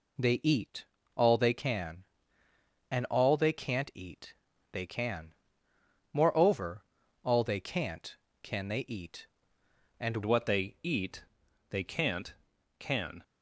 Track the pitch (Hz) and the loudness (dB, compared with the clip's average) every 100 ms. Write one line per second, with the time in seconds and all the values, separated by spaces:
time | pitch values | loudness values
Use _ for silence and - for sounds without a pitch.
0 | _ - 123 120 156 135 - - - _ | _ 0 2 2 2 2 0 -12 -18 _
1 | _ - 117 117 120 123 139 107 85 87 | _ 2 4 6 4 2 -4 -4 -6 -10
2 | - _ _ _ _ _ _ _ _ 127 | -18 _ _ _ _ _ _ _ _ -4
3 | 120 123 131 143 156 156 - 127 139 - | 0 4 4 4 2 0 -4 -4 -4 -10
4 | 92 - - _ _ _ _ 95 92 - | -14 -14 -20 _ _ _ _ -8 -6 -4
5 | 120 87 80 _ _ _ _ _ _ _ | -4 -6 -10 _ _ _ _ _ _ _
6 | _ 139 160 156 185 139 87 95 _ _ | _ 2 4 6 4 4 -6 -10 _ _
7 | _ _ 123 120 117 101 - 180 123 85 | _ _ 2 2 2 -2 -2 -4 -4 -8
8 | - - _ _ - 104 98 110 - 107 | -16 -20 _ _ -8 -6 -4 -4 -4 -10
9 | 85 - - _ _ _ _ _ _ _ | -10 -16 -20 _ _ _ _ _ _ _
10 | 117 113 104 117 - 101 95 _ 175 131 | -4 -2 2 2 4 0 -2 _ -4 -4
11 | 92 - - _ _ _ _ 98 87 - | -4 -10 -20 _ _ _ _ -6 -4 -4
12 | 151 90 - - _ _ _ _ - 131 | -2 -4 -8 -18 _ _ _ _ -6 -4
13 | 87 - - _ | -4 -12 -20 _